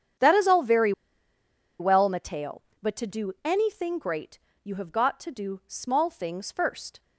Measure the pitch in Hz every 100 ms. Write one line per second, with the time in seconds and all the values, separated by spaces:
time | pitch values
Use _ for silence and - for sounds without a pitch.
0 | _ _ 269 392 381 359 233 233 220 196
1 | _ _ _ _ _ _ _ - 180 190
2 | 202 180 - 151 143 - _ _ 214 208
3 | 226 214 202 - 302 392 440 - 349 349
4 | 180 160 - - _ _ 202 196 175 220
5 | 254 - - 247 196 190 _ - - 262
6 | 339 _ 170 175 - - 339 - - -
7 | _